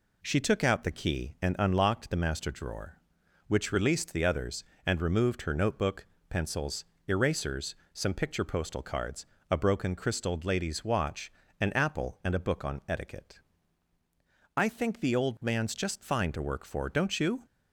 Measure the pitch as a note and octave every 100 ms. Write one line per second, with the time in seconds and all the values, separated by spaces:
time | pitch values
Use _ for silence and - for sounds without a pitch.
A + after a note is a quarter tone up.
0 | _ _ - C#3+ C3 G#3 C#3 G#2+ F2 -
1 | F#2 C#2 B1 - F#2 F2+ G2+ F#2 G2 A#2
2 | - F2 E2 D#2 D2+ C#2+ C2+ G#1+ G#1+ -
3 | _ _ _ _ _ G2+ - G2+ A2 E3
4 | - E2 E2+ D2 B1 - - _ - F2
5 | E2 G2+ B2 A#2 - D2 G#2 - G2 -
6 | - _ _ F2+ D#2+ - C#2+ - - _
7 | - F#2+ C3+ D#3 D2 C2+ - - _ -
8 | G2+ - D#3 - G2 F2 D#2 - - C2+
9 | A#1+ - - _ _ F2+ G2+ G2 F#2 F2+
10 | - - F#2+ E2+ F2+ F#2 E2+ D2+ G#2+ A2+
11 | D2+ - - _ _ _ G2+ - D3+ D3
12 | C2 - F#2 F2+ F2+ E2+ C#2 C#2 - D#2+
13 | - - _ - _ _ _ _ _ _
14 | _ _ _ _ _ - G#3+ A3+ A#3 -
15 | C#3 A#2+ C3+ A2+ A#2 A2+ A2+ - G3 -
16 | - C3 F2 D#2 C#2+ C2+ - D2 C2+ C#3+
17 | F#3+ - D3+ B3 - _ _